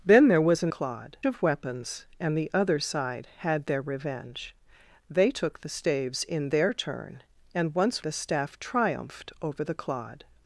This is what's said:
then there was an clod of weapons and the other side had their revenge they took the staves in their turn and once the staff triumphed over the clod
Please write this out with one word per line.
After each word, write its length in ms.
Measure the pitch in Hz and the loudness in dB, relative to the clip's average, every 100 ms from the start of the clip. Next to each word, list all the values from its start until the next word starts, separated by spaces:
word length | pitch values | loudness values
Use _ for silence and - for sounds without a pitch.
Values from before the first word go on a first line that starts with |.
then 240 | 185 220 285 | 10 10 10
there 140 | 165 | 8
was 220 | 160 165 | 6 2
an 80 | 170 | 0
clod 480 | - 135 113 120 - | -4 -6 -6 -14 -4
of 180 | 269 247 | -4 0
weapons 640 | 170 143 135 123 117 - - - | 0 0 -4 -8 -10 -14 -16 -6
and 180 | 165 156 | -2 -2
the 120 | 156 | 0
other 260 | 185 190 147 | 0 2 0
side 480 | - 156 127 123 139 - | -2 -4 -4 -8 -14 -8
had 280 | 170 156 143 | -2 -2 -2
their 160 | 139 | -4
revenge 720 | 143 135 147 127 120 117 - _ _ - - _ _ | -2 -6 -6 -6 -10 -14 -14 _ _ -20 -20 _ _
they 220 | 156 202 | 2 2
took 300 | - 160 - | 2 -6 -6
the 80 | 160 | -12
staves 540 | - 170 139 131 131 | -4 0 0 -2 -6
in 260 | - 160 143 | -4 -4 0
their 240 | 151 185 | 2 2
turn 500 | 247 - 123 101 131 - _ _ | 0 -6 -8 -12 -16 -20 _ _
and 200 | 180 165 | -2 0
once 300 | 165 208 - | 2 0 0
the 120 | 156 | -6
staff 460 | - - 156 143 - | -8 -4 -2 -2 -8
triumphed 760 | - 247 214 139 139 - - - | -4 0 0 -2 -8 -14 -18 -8
over 220 | 160 143 | -8 -4
the 120 | 151 156 | -6 -6
clod 480 | - 131 113 120 - _ | -6 -6 -8 -16 -20 _